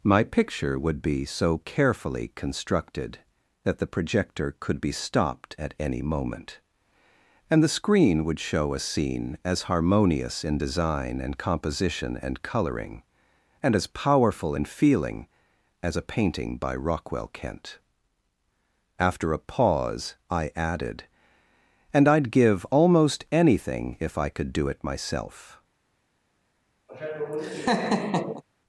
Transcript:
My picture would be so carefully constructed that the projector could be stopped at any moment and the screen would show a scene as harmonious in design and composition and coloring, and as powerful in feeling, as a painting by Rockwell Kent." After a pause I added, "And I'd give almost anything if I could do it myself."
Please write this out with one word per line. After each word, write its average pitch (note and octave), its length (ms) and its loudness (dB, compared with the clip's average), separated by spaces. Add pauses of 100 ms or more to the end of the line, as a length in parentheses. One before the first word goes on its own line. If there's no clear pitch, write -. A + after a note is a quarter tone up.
My G2+ 200 6
picture D2 560 0
would D2+ 240 -2
be C#2+ 220 0
so E2 340 0
carefully C#2+ 720 -2
constructed C#2+ 840 -6 (440)
that F#2 140 0
the - 80 -2
projector E2 720 -2
could C#2+ 220 -4
be D2 100 -2
stopped - 680 -4
at D2+ 200 -8
any C2 220 -4
moment C#2 580 -6 (920)
and D#3+ 120 6
the D#3+ 60 2
screen B2+ 540 4
would D#2+ 160 -2
show D2 340 -2
a C#2 60 -4
scene B1+ 640 -4
as F2+ 200 -2
harmonious E2+ 800 2
in D2+ 120 0
design C#2+ 640 -2
and C2+ 160 -6
composition D#2 840 -2
and C2+ 220 -6
coloring, A#1 580 -4 (580)
and B2+ 140 2
as F#2 140 0
powerful A#2 680 2
in D2 140 -2
feeling, D2 600 0 (540)
as E2+ 140 -2
a E2+ 60 -2
painting C2+ 560 -2
by C2 180 -4
Rockwell C2+ 520 -4
Kent." - 500 -12 (1200)
After F2+ 320 0
a D2+ 60 0
pause C2+ 760 0 (140)
I D#2+ 260 -2
added, E2 480 -4 (880)
"And C#3+ 120 8
I'd D3 260 4
give A2+ 340 6
almost D#3 680 4
anything D2 680 2
if D#2+ 200 -4
I D2+ 100 0
could C#2 240 -4
do D2 160 0
it - 160 -6
myself." - 760 -8 (3000)